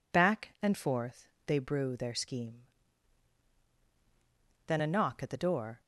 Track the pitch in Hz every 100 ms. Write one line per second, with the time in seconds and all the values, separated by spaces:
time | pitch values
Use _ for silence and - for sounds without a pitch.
0 | _ 175 180 214 - _ 202 196 151 127
1 | 120 - - _ - 147 127 143 135 123
2 | 123 113 - 127 113 117 123 _ _ _
3 | _ _ _ _ _ _ _ _ _ _
4 | _ _ _ _ _ _ - 156 151 190
5 | 165 - 131 127 175 160 110 117